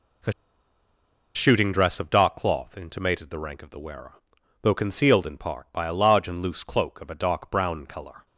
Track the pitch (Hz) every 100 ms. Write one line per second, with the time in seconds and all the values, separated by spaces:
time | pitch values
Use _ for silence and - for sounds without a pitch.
0 | _ _ - - _ _ _ _ _ _
1 | _ _ _ - - 110 101 95 90 -
2 | 87 104 92 - 104 73 64 - 87 -
3 | 92 87 76 80 78 76 78 76 76 69
4 | 64 _ _ _ _ _ 110 98 101 -
5 | 143 107 80 71 85 64 - - 82 87
6 | 107 104 90 87 90 - - 120 82 -
7 | 87 80 90 85 - 98 90 80 73 -
8 | 71 - _